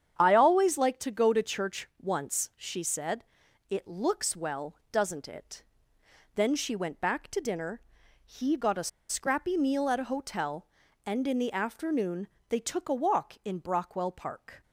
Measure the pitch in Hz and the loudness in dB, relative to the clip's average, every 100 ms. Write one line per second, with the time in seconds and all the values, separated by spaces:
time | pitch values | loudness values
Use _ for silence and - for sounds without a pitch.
0 | _ - 160 208 285 359 381 285 262 262 | _ 2 6 8 8 8 4 4 0 0
1 | 269 208 226 220 214 - 196 - - _ | -8 2 4 4 0 -4 -4 -6 -14 _
2 | 185 170 143 - - _ - 185 160 - | -2 -2 -2 -4 -4 _ -8 -6 -4 -4
3 | 151 233 - _ _ _ _ 196 - 175 | -4 -6 -8 _ _ _ _ -6 -6 -2
4 | 277 415 - 175 160 139 147 - _ 220 | -2 0 -4 -4 -6 -6 -8 -12 _ -2
5 | 196 156 - - _ - _ _ _ _ | 0 -4 -12 -16 _ -20 _ _ _ _
6 | _ - _ - 220 285 - 214 170 - | _ -20 _ 0 2 2 -2 -4 -4 -2
7 | 175 262 - 392 262 170 165 233 _ _ | -2 -2 -4 -4 -2 -4 -4 -8 _ _
8 | - _ _ - 262 302 233 190 170 _ | -20 _ _ -6 -2 0 0 0 -6 _
9 | - - 269 285 359 370 269 277 277 254 | -8 -4 -2 -2 0 0 2 2 0 -2
10 | 240 269 - 202 151 151 _ _ _ _ | -2 -6 -4 -4 -4 -6 _ _ _ _
11 | - 226 269 254 247 190 226 - - 294 | -6 -2 0 0 -2 -2 -4 -4 -2 0
12 | 185 175 202 _ _ 233 - 349 - 254 | 0 -4 -8 _ _ -4 -2 -6 -2 0
13 | 339 175 - - 208 185 170 180 180 185 | 2 0 -2 -12 -8 -8 -2 -2 -2 -4
14 | 180 - - - - - _ | -4 -4 -10 -10 -18 -20 _